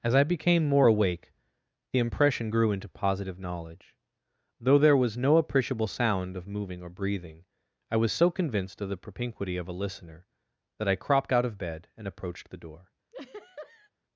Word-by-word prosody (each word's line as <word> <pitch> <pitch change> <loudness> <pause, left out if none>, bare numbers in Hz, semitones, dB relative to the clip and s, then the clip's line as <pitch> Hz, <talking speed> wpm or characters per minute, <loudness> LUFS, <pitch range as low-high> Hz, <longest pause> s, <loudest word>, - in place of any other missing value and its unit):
As 120 +2 +2
I 140 - +8
became 170 0 +2
more 140 -1 +6
awake 100 -6 +2 0.6
the 130 - +2
impression 120 -1 +1
grew 115 -1 +2
into 100 0 -5
positive 95 -1 -3
knowledge. 90 -1 -10 0.6
Though 140 +3 +6
there 145 0 +7
was 120 -3 +1
no 140 +5 +4
appreciable 130 -7 +1
sound 95 -5 -1
of 90 +1 -9
moving 100 -3 -7
or 90 - -11
breathing, 90 -3 -6 0.5
I 110 - +2
was 115 -1 +2
so 170 +1 +4
convinced 105 - -3
of 100 -1 -5
the 100 - -4
propinquity 100 -3 -6
of 90 0 -6
a 90 - -7
listener 90 -3 -8 0.5
that 110 - -3
I 95 - +3
cropped 135 +7 +1
out 125 0 +4
of 110 -5 -6
bed 85 -3 -8
and 105 -3 -9
approached 90 -2 -9
the 90 - -13
door. 85 +4 -17
100 Hz, 175 wpm, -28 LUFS, 90-125 Hz, 0.6 s, I